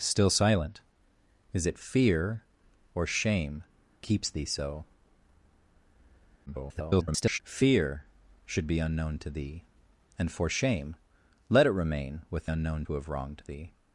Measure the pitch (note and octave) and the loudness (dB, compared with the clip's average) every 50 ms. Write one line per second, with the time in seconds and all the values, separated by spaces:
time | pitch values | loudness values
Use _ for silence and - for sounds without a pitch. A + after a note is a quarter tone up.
0 | - - - - G2+ F#2+ - - G2+ G#2+ A2 F2+ D2+ - - - _ _ _ _ | -2 0 4 4 6 6 6 4 4 4 4 4 2 -2 -8 -14 _ _ _ _
1 | _ _ _ _ _ _ _ _ _ _ - F#2 D#2+ F2 - - - - - C3 | _ _ _ _ _ _ _ _ _ _ -4 0 0 0 -2 -2 -14 -2 2 4
2 | C3 A2 F2 D#2+ E2 G2+ A2+ A2 _ _ _ _ _ _ _ _ _ _ _ F2 | 4 6 4 4 0 -2 -4 -8 _ _ _ _ _ _ _ _ _ _ _ -4
3 | E2+ - - - - A2 G#2+ F#2 D#2 C#2+ D2 D2+ - _ _ _ _ _ _ _ | -2 -2 -2 -2 0 2 0 0 0 -4 -8 -10 -12 _ _ _ _ _ _ _
4 | - - G#2+ - - - - D#2+ C#2+ - - - C#2+ C#2+ D2 D2+ D#2 _ _ _ | -2 0 0 0 0 -4 -6 -6 -6 -4 -4 -4 -4 -6 -6 -10 -12 _ _ _
5 | _ _ _ _ _ _ _ _ _ _ _ _ _ _ _ _ _ _ _ _ | _ _ _ _ _ _ _ _ _ _ _ _ _ _ _ _ _ _ _ _
6 | - - - - - - - _ _ C#2+ C#2+ C2+ C2+ C#2 - - D2 D#2+ F#2 F#2+ | -20 -20 -20 -20 -20 -20 -20 _ _ -12 -10 -10 -10 -8 -8 -8 -2 2 2 2
7 | E2+ - - - - A2+ - - _ - - - C3 C3+ C3+ G#2 D#2 C#2 C#2 D2 | 2 2 -4 0 0 -2 -2 -2 _ -10 0 2 4 6 6 4 4 0 -4 -8
8 | - - _ - _ - - _ _ - - - D#2+ D#2 E2 E2 D#2+ D#2+ D#2+ D#2+ | -12 -16 _ -20 _ -20 -20 _ _ -4 -4 -4 0 0 0 0 0 0 0 -2
9 | D#2+ D#2 D2+ C#2+ - - C#2+ D#2 C#2+ C#2 D2+ F2 - _ _ _ _ _ _ _ | -2 -2 -4 -6 -8 -8 -8 -8 -8 -8 -10 -14 -16 _ _ _ _ _ _ _
10 | _ _ _ - F2+ D#2+ - - F2 D#2+ - - C3 C3+ A#2 D#2 C#2+ D2 D#2+ _ | _ _ _ -4 -4 -4 0 -2 -2 -2 0 0 0 0 0 -2 -4 -8 -12 _
11 | _ _ _ _ _ _ _ _ _ _ G#2+ C3 D3+ C#3 G2 F#2+ E2+ D#2+ D2+ C#2+ | _ _ _ _ _ _ _ _ _ _ 6 6 6 6 4 2 0 0 0 -2
12 | C#2 C2+ D2 E2 - _ - F2 - - D#2+ D#2+ D#2+ D#2+ D#2 D#2 D2+ - D2+ C#2+ | -4 -6 -8 -12 -10 _ -6 -6 -4 -2 -2 -2 -2 -2 -2 -4 -4 -4 -4 -6
13 | C#2+ D#2 D2 C#2 C2+ C#2 D2 - - - C#2+ C#2+ D#2+ F2 _ _ _ _ | -4 -6 -6 -6 -6 -8 -12 -14 -14 -14 -14 -14 -14 -16 _ _ _ _